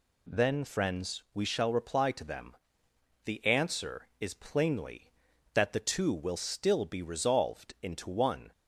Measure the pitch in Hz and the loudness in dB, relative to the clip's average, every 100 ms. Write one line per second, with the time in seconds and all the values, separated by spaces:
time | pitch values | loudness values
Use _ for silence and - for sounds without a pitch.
0 | _ _ - 98 127 143 139 - 95 90 | _ _ -6 2 2 2 -2 0 0 0
1 | 95 - _ 101 104 - 117 117 - 135 | -4 -8 _ -4 -2 2 2 2 0 2
2 | 135 127 76 143 60 - _ _ _ _ | 2 0 -8 -10 -10 -20 _ _ _ _
3 | _ _ - 107 107 123 170 - 85 62 | _ _ -6 0 2 4 2 -4 -6 -10
4 | - _ 104 - - 143 160 127 67 60 | -14 _ -8 -8 -2 2 2 0 -4 -12
5 | _ _ _ _ _ 110 104 107 - - | _ _ _ _ _ 2 2 0 -2 0
6 | 185 87 85 87 - - 190 190 92 95 | 0 0 -2 -4 -6 -2 2 2 0 -4
7 | 82 85 123 127 67 - - - 95 85 | -6 0 4 4 2 -4 -18 -10 -8 -8
8 | - 92 127 71 57 _ | -6 0 0 0 -10 _